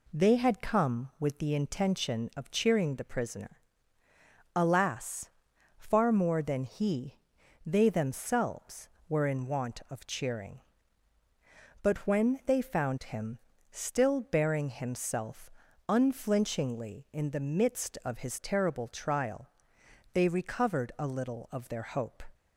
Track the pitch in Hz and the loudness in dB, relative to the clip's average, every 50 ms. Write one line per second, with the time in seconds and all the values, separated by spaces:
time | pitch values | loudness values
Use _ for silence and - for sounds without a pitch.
0 | _ - - 151 185 208 240 247 247 262 208 - - - - 208 160 127 120 117 | _ -8 0 4 6 6 6 6 4 2 2 2 -4 0 2 2 4 2 0 -2
1 | 127 135 _ _ 151 147 147 _ 156 147 147 143 143 - - - 196 190 185 - | -4 -8 _ _ -2 -2 -2 _ -2 0 0 0 0 -2 0 0 0 0 2 0
2 | - - 120 113 117 - - 143 127 - - - - 226 226 214 180 147 139 123 | -2 -2 -2 -2 -4 -6 -6 -10 -12 -6 -6 0 2 4 4 4 2 0 -2 -6
3 | 120 - - 131 120 - - 101 101 - - _ _ _ _ _ _ _ _ _ | -8 -6 -4 -4 -4 -4 -6 -10 -10 -12 -14 _ _ _ _ _ _ _ _ _
4 | _ _ _ _ _ _ _ _ _ _ _ 175 170 165 175 180 196 180 120 120 | _ _ _ _ _ _ _ _ _ _ _ 2 4 6 6 4 4 2 -2 -6
5 | - - - - - - _ _ _ _ _ _ _ _ _ - - - - 214 | -10 -10 -10 -10 -12 -14 _ _ _ _ _ _ _ _ _ -20 -2 2 4 4
6 | 226 240 226 202 180 170 165 160 151 151 143 127 131 - - - 214 214 165 123 | 6 6 4 4 4 4 2 2 0 0 -2 -2 -2 -4 -4 -2 0 0 0 -2
7 | 127 143 - _ _ _ _ _ _ _ _ _ - 160 160 202 220 220 175 175 | -4 -8 -16 _ _ _ _ _ _ _ _ _ -8 0 4 4 4 6 4 2
8 | 147 135 131 - - - - 233 208 120 - - _ - - - - _ _ _ | 0 0 -2 -6 -4 -2 0 0 0 0 -4 -8 _ -18 -20 -18 -20 _ _ _
9 | _ - 156 151 147 143 135 131 127 127 143 139 127 120 117 - - _ 139 - | _ -2 0 0 2 2 0 -2 -4 -2 -2 -2 -2 -4 -6 -10 -12 _ -14 -14
10 | - - - - 143 127 120 110 98 95 - 131 _ _ _ _ _ _ _ _ | -10 -10 -8 -4 -2 -4 -4 -4 -8 -12 -16 -18 _ _ _ _ _ _ _ _
11 | _ _ _ _ _ _ _ _ _ _ - - - - _ - - 202 196 - | _ _ _ _ _ _ _ _ _ _ -20 -20 -20 -20 _ -2 0 0 0 2
12 | - - 202 208 220 240 262 269 _ - 262 269 247 - - 165 143 135 131 131 | 0 2 4 4 4 2 2 0 _ 2 2 2 2 0 0 0 0 0 -2 -4
13 | - - - 220 214 - 240 - _ _ _ _ _ _ - - - - _ 240 | -6 -8 -6 -6 -6 -6 -8 -12 _ _ _ _ _ _ -14 -10 -10 -2 _ 4
14 | 254 269 277 277 220 _ - 156 151 156 156 151 147 139 120 - 127 123 123 - | 4 4 4 0 -2 _ 2 2 2 2 0 0 -2 -4 -6 -6 -6 -6 -6 -6
15 | - - - 117 110 113 - - - - - - - _ _ _ _ - 202 233 | -6 -4 -4 -4 -4 -6 -12 -16 -20 -20 -20 -20 -20 _ _ _ _ 2 4 4
16 | 262 269 254 - - 208 208 208 208 - - - 143 127 120 113 117 107 98 135 | 4 4 2 -2 0 2 2 2 2 0 0 -2 -2 -2 -4 -6 -8 -10 -10 -14
17 | - _ - 151 147 147 143 147 139 139 151 180 233 247 - - - - - - | -16 _ -6 -4 -4 -2 -2 -4 -2 -2 2 2 2 2 0 -4 -10 -8 -10 -8
18 | - 127 - - - 127 - - - - 202 196 196 175 147 - 117 113 - - | -6 -6 -6 -6 -8 -8 -8 -8 -6 -2 0 0 0 0 -2 -4 -8 -8 -10 -8
19 | - 156 143 143 135 110 98 - - - _ _ _ _ _ _ _ - - - | -4 -2 0 0 -2 -4 -6 -10 -16 -20 _ _ _ _ _ _ _ -20 -20 -20
20 | _ - _ 185 180 180 170 180 - - - - 247 233 175 139 123 117 - - | _ -2 _ 2 4 4 2 0 -2 -4 -2 0 0 0 2 -2 -4 -4 -6 -6
21 | 151 139 131 131 127 127 117 117 120 - - 127 120 - 120 113 110 - - 135 | -4 -4 -2 -4 -4 -6 -6 -10 -10 -8 -8 -10 -6 -6 -6 -6 -6 -4 -4 -4
22 | 117 - _ _ - - - _ _ _ _ | -4 -4 _ _ -16 -16 -16 _ _ _ _